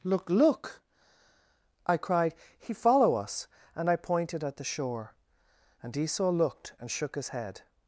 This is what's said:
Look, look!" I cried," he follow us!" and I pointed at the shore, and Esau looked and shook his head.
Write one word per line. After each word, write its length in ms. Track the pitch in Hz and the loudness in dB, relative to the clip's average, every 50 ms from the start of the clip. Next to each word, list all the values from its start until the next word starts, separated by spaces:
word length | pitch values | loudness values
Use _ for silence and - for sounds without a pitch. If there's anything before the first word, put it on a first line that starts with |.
| - | 0
Look, 260 | 185 190 180 - - | 0 -2 -2 0 2
look!" 520 | 175 220 294 320 - - - - - - _ _ _ _ _ _ _ _ _ _ _ _ _ _ _ _ _ _ _ _ _ | 4 6 6 6 4 2 -8 -16 -16 -18 _ _ _ _ _ _ _ _ _ _ _ _ _ _ _ _ _ _ _ _ _
I 120 | - 175 | 0 0
cried," 380 | 165 - - 180 170 170 165 - - - - _ | 0 0 0 0 2 2 0 -2 -8 -20 -20 _
he 160 | _ - - 214 | _ -10 -10 -10
follow 420 | - - 233 254 277 247 180 127 | 2 4 4 6 6 6 4 4
us!" 320 | 104 101 - - - - _ _ _ - _ _ | 2 -2 -4 -10 -12 -12 _ _ _ -20 _ _
and 140 | 156 165 175 | -2 0 0
I 60 | 170 | 0
pointed 480 | 165 - - 175 170 170 160 - 156 151 | 0 0 -2 -2 -2 -2 -4 -6 -6 -6
at 140 | 143 139 | -6 -8
the 60 | - 139 | -8 -10
shore, 520 | - - - 139 127 120 113 110 - _ _ _ _ _ _ _ _ _ _ _ _ _ _ | -8 -6 -4 -4 -4 -4 -6 -8 -12 _ _ _ _ _ _ _ _ _ _ _ _ _ _
and 140 | - 120 110 | -12 -8 -4
Esau 340 | 139 156 156 - - 196 185 | -4 -4 -4 -2 0 0 0
looked 440 | 175 170 165 135 - _ - - - _ | 2 2 2 0 0 _ -18 -18 -14 _
and 120 | 123 - | -10 -10
shook 240 | - - 156 139 - | -6 -6 -6 -6 -6
his 140 | 147 131 - | -8 -8 -6
head. 340 | - 123 113 98 95 - _ _ _ _ _ | -8 -8 -8 -8 -10 -14 _ _ _ _ _